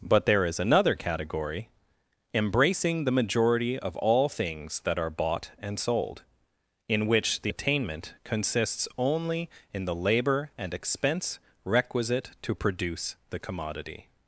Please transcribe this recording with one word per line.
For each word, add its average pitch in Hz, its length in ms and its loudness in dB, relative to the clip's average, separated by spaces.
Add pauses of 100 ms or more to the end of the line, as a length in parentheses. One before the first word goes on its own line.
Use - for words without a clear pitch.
But 104 240 4
there 101 200 6
is 82 140 -2
another 135 360 4
category 80 720 -4 (640)
(embracing 143 720 2
the 127 120 2
majority 120 600 2
of 92 200 -6
all 123 320 4
things 80 500 -6
that 85 180 0
are 82 140 0
bought 80 480 -2
and 104 200 -6
sold), - 440 -2 (640)
in 107 160 2
which 110 380 2
the 104 100 -2
attainment 104 760 -2
consists - 640 -2 (120)
only 165 500 -2 (240)
in 95 140 -4
the 87 80 -2
labor 123 640 2
and 90 160 -6
expense - 640 -2 (260)
requisite 120 680 0 (100)
to 113 100 -2
produce 90 640 -2 (160)
the 90 80 -6
commodity. 78 680 -8 (180)